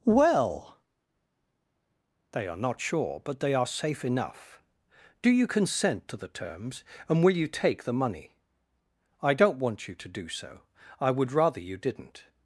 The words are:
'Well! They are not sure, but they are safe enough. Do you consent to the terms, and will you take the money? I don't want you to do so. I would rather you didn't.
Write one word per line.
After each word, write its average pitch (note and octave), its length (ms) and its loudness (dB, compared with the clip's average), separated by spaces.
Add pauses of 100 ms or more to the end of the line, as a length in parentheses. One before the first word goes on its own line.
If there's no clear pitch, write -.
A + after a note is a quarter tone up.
'Well! A3 760 2 (1500)
They A2 160 -4
are E2+ 100 -8
not A#2 220 -2
sure, F2 400 -4
but C#3 200 -8
they C#3 140 0
are B2+ 140 2
safe - 360 -6
enough. - 580 -4 (600)
Do A#3+ 80 4
you B3 160 4
consent F3+ 640 0
to - 100 -10
the F#2+ 100 -12
terms, F2+ 560 -10 (240)
and E3 160 4
will F#3 120 6
you D#3+ 120 0
take - 360 -2
the B2 100 -2
money? A#2 420 -4 (880)
I C#3+ 120 2
don't F3+ 260 4
want A#2+ 280 -2
you G2 80 -12
to - 120 -16
do F2+ 200 -10
so. C2+ 340 -12 (380)
I C3 120 2
would B2+ 200 0
rather D#3 280 2
you F2+ 180 -10
didn't. - 480 -8 (200)